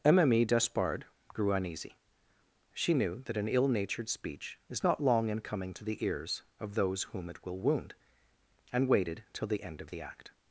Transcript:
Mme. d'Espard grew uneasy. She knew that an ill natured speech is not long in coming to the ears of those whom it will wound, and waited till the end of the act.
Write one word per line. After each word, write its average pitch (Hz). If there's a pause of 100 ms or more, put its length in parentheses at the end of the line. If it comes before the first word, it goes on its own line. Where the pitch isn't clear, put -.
Mme. 147
d'Espard 107 (220)
grew 101
uneasy. 92 (760)
She -
knew 110
that -
an 104
ill 127
natured 110
speech - (100)
is -
not 156
long 117
in 107
coming 95
to -
the 107
ears 82 (180)
of 104
those 95
whom 87
it -
will 92
wound, 127 (760)
and 127
waited 98 (100)
till -
the 104
end 82
of 80
the 82
act. - (200)